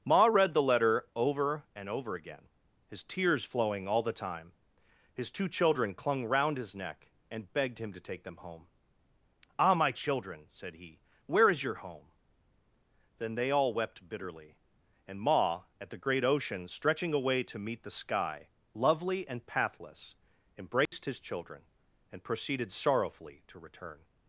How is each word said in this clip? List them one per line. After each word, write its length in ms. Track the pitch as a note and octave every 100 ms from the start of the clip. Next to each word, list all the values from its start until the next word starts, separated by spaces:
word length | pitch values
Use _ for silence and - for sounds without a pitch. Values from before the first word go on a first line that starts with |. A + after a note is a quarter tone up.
Ma 220 | - E3
read 300 | A3+ G#3+ F#3+
the 80 | D3+
letter 440 | C3+ A#2+ A2+ A2+ -
over 500 | A#2 B2+ C#3 C#3+ D3+ -
and 120 | G#2 G2+
over 280 | A#2+ A#2+
again, 320 | F2+ D#2+ C#2+ - _ _ _ _
his 160 | G#2+
tears 420 | - - F3+ C#3+
flowing 420 | - B2 A2 G2+ F#2+
all 140 | A2
the 120 | A2+
time. 400 | - F#2+ E2+ E2+ _ _ _ _ _ _
His 160 | - A#2+
two 180 | - F#3+
children 460 | - E3 D3 G#2+
clung 320 | F#2 C#3+ C3+
round 320 | A2+ C3 D3 C#3
his 160 | G#2+
neck, 380 | G2 F2+ D2+ _ _ _
and 240 | A2 F#2
begged 260 | D3 C3 A2+
him 140 | A2
to 60 | F2+
take 260 | - F2+
them 120 | F#2 F2
home. 300 | F2+ E2 E2 _ _ _ _ _ _ _ - -
"Ah, 160 | E3
my 200 | F3 D3
children," 560 | - - C3+ F#2+ D#2 D2+
said 260 | - F#2
he, 260 | D#2+ E2+ D#2+ _ _ -
"where 220 | E3+ A3
is 140 | D3+
your 120 | C3
home?" 360 | G2 F#2+ D#2+ D2 _ _ _ _ _ _ _ _ _ _ _
Then 160 | A2+
they 160 | A2+ B2+
all 220 | C#3+ C3+
wept 380 | A2 A2 - F2
bitterly, 480 | G#2 F#2 D#2+ D2+ _ _ _ _ _ -
and 160 | G2
Ma, 440 | B2 D3+ F#2 F2 - _
at 100 | G2+
the 120 | G2+
great 200 | C3+ C3
ocean 440 | B2 C#3+ - F#2+ F2
stretching 460 | - D3 D#3+ F3
away 300 | D3 C3 C3
to 160 | A#2 A2
meet 240 | G#2+ A#2
the 80 | G#2
sky, 580 | - - G#2+ E2+ D2+ D#2 _ _
lovely 540 | G#2+ C3 D#3 F3+ F#3 -
and 180 | B2 -
pathless, 680 | C3+ A2+ - D#2+ D2+ - - _ _ _ -
embraced 480 | F2+ B2 D3+ - -
his 140 | B2
children, 460 | - F#2+ E2 D2 _ _ _ _ _
and 120 | F#2+
proceeded 480 | - A2+ - C3+ A2
sorrowfully 720 | - D3+ C3 F2+ - D#2 C#2+ _
to 120 | F2+
return. 460 | D#2+ - F2 D2+ D#2+ _